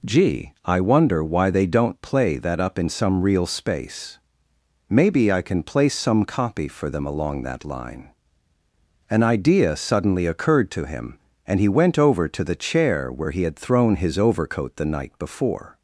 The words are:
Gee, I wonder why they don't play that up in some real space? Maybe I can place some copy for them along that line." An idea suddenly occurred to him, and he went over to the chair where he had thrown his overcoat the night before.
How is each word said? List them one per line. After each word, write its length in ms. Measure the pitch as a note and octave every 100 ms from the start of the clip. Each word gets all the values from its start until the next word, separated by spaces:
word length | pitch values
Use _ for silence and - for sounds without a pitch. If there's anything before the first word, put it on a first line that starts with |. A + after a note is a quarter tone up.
Gee, 500 | A#2 B2+ F3+ C2 - _
I 160 | - F2+
wonder 420 | F#2+ C#3+ D#3+ E2
why 280 | D#2+ E2+ F#2+
they 160 | F#2+ G2
don't 340 | A#2 A#2 -
play 380 | - C3+ A2 D2
that 200 | E2+ E2+
up 200 | F#2 -
in 100 | F2
some 320 | - G2+ F#2+
real 260 | F#2+ F#2+ F2
space? 720 | - - D#2 - - - - _ _ _ _ _ _ _
Maybe 420 | A2 F#3+ D3 G#2+
I 120 | F#2
can 200 | - F2+
place 320 | - C#3 C#3+
some 300 | - - A2
copy 440 | G2+ - A#2+ - C#2+
for 200 | - D2+
them 180 | D2+ C#2+
along 360 | D2 D2+ C#2
that 240 | B1+ B1+ D2
line." 420 | C2 A#1+ B1+ C#2 _ _ _ _ _ _ _ _ _ _
An 120 | A2
idea 540 | A2+ A2+ F#2+ F#3+ F#2 D2+
suddenly 500 | - G#2 G2 F#2 E2+
occurred 440 | E2 - D3 G#2
to 160 | - C#2+
him, 320 | C2 A#1 - _ _ -
and 140 | F#2+
he 80 | G2+
went 300 | G#2 F3+ D#3
over 320 | D3 F#2 D#2
to 140 | - F2
the 100 | E2+
chair 560 | - D#3+ D#3 D#2 B1+
where 200 | B1+ D#2
he 100 | E2+
had 160 | E2+ D2+
thrown 380 | - B2 A#2 F2+
his 220 | F2 E2+
overcoat 580 | A2 F2 D2+ - C2+ -
the 100 | D#2
night 260 | D2+ C2+ _
before. 580 | - - C3 G1+ - _